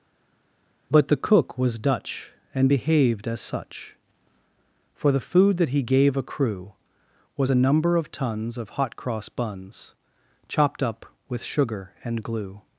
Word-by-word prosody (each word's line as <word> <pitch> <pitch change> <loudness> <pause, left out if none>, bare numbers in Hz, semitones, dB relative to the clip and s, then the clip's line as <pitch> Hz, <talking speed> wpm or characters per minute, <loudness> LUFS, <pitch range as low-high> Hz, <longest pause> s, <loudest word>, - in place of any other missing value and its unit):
But 150 -2 +6
the 150 - +4
cook 160 0 +3
was 125 -3 0
Dutch, 135 +2 -2 0.2
and 130 0 +3
behaved 130 -5 +2
as 115 0 -3
such; - - -7 1.0
For 145 - +2
the 135 - +2
food 190 +6 +4
that 170 -7 +1
he 140 0 +1
gave 135 +3 +3
a 135 - 0
crew 105 -8 -4 0.6
Was 135 -1 +1
a 135 - +3
number 155 +7 +4
of 165 - -1
tons 115 -3 -4
of 115 -4 -6
hot 135 -4 -2
cross 110 -4 -5
buns, 100 -4 -8 0.5
Chopped 145 -2 +1
up 115 -4 -3 0.2
with 120 -3 -6
sugar 110 -9 -2
and 115 -2 -4
glue. 105 -3 -6
130 Hz, 150 wpm, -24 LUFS, 115-140 Hz, 1.0 s, But